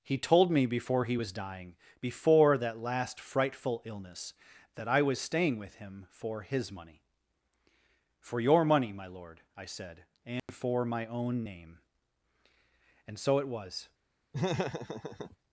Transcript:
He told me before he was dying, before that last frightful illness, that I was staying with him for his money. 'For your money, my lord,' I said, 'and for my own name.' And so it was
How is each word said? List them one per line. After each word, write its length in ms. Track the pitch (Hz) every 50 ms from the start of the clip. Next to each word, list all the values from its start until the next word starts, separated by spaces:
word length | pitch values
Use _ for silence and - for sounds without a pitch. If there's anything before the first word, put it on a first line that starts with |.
| _
He 140 | - 139
told 340 | 127 - - 165 175 185 180
me 140 | 165 143 131
before 400 | 117 120 117 - - 127 127 120
he 120 | 110 127
was 160 | 117 113 98
dying, 440 | 92 104 98 98 95 92 90 90 87 _ _ - _ _
before 560 | - 123 - - - 160 160 156 156 147 143
that 240 | 123 120 117 113 117
last 380 | 113 120 123 127 123 - - -
frightful 640 | - - - 135 135 139 - - - 135 117 117 -
illness, 500 | 113 110 101 95 90 87 - - - - _ - - - - - _ _
that 120 | - 107
I 140 | 110 127 143
was 180 | 147 139 127 113
staying 380 | - - - 165 180 160 123
with 180 | 107 101 95 -
him 300 | - 107 98 95 98 98 _
for 320 | _ - - 110 110 107
his 300 | 95 - 135 131 113 101
money. 300 | 101 90 82 82 82 _ _ _ _ _ _ _ _ _ _ _ _ _ _ _ _ _ _ _ _ _ _ _ _
'For 220 | _ _ - 123 120
your 240 | 117 131 156 170 160
money, 300 | 151 151 143 127 107 98
my 140 | 98 95
lord,' 340 | 92 90 92 87 85 82 - _ _ _
I 80 | 101 95
said, 380 | - - - 98 87 82 - - _ _ _ _
'and 300 | 120 120 123 - - -
for 320 | - - 123 123 123 123
my 200 | 117 117 117 113
own 380 | 110 117 120 120 123 123 123
name.' 380 | 110 104 95 87 85 82 85 87 _ _ _ _ _ _ _ _ _ _ _ _ _ _ _ _ _ _ _ _ _ _ _ _ _ -
And 100 | 104 113
so 220 | - 143 139 139
it 80 | 139 139
was 400 | 120 110 98 92 - - - _ _ _ _ _ _ _ _ _ - 135 156 190 156 - 180 139 - - - - - 110 - - - - 107 90 - _ _ _